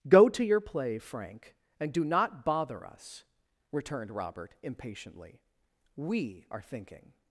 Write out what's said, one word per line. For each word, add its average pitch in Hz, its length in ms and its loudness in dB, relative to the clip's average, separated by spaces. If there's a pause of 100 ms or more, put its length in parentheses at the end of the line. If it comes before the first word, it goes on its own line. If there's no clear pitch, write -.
"Go 190 220 12
to 247 140 -2
your 208 180 2
play, 135 360 -4
Frank, 107 580 -12 (240)
and 151 140 -4
do 170 100 2
not 170 400 0
bother 151 420 -2
us," - 380 -18 (480)
returned 135 400 -6
Robert, 90 520 -8
impatiently; 98 800 -12 (560)
"we 143 540 -4
are 107 100 -8
thinking." 95 520 -14 (180)